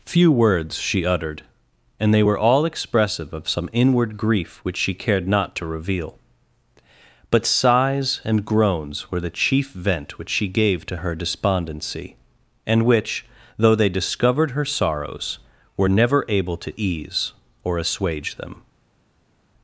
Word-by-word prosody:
Few 170 -1 +5
words 100 - +2
she 95 -3 -1
uttered; 80 -4 -2 0.6
and 105 0 +3
they 105 0 +5
were 105 -1 +3
all 130 +7 +4
expressive 105 - -1
of 80 -1 -8
some 85 0 -1
inward 120 -3 +2
grief 110 -5 -1
which 90 0 -5
she 95 - 0
cared 95 -2 -1
not 100 0 0
to 90 - -4
reveal: 80 +1 -5 1.1
but - - +3
sighs 130 +2 +3
and 110 -2 0
groans 95 -10 0
were 90 - -2
the 85 0 -5
chief 135 - 0
vent 90 -5 -3
which - - -12
she 105 - 0
gave 95 -3 0
to 90 - -6
her 85 -1 -5
despondency, 85 -2 -3 0.5
and 115 +1 +3
which, 115 -3 +2 0.3
though 110 0 +6
they 110 -2 +3
discovered 125 - +1
her 145 +3 -2
sorrows, 80 - -2 0.4
were 95 -1 +2
never 120 +9 +3
able 95 -4 -1
to 85 - -11
ease 90 -7 -2 0.3
or 90 -1 -2
assuage 85 -2 -2
them. - - -13
100 Hz, 145 wpm, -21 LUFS, 85-115 Hz, 1.1 s, though